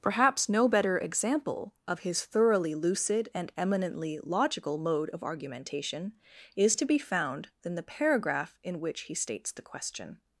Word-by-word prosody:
Perhaps 260 +3 +5
no 220 +4 +6
better 200 -6 +4
example 265 -1 -1
of 175 -1 -2
his 180 -3 -1
thoroughly 210 -8 +4
lucid 195 +8 +1
and 175 -1 -5
eminently 180 -5 -1
logical 175 - 0
mode 155 -1 -1
of - - -9
argumentation 145 +5 -6 0.4
is 210 +2 +6
to 295 - +1
be 295 +1 +4
found 175 - -2
than 170 0 -6
the 170 - -5
paragraph 295 -4 0
in 180 -2 -6
which 160 0 -4
he - - -10
states - - -3
the - - -15
question. - - -9
185 Hz, 155 wpm, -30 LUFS, 160-225 Hz, 0.4 s, no